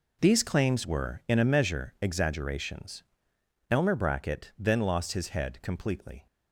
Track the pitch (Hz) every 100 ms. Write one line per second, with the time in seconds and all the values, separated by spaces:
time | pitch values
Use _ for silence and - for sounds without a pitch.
0 | _ _ 170 226 - 147 135 127 82 76
1 | 65 65 - 117 120 147 107 76 64 _
2 | 101 85 80 76 69 69 - 73 - -
3 | _ _ _ _ _ _ _ 123 185 156
4 | 87 69 - 73 - - 101 113 101 87
5 | 85 95 85 - 65 - - 90 110 95
6 | - 60 _ _ _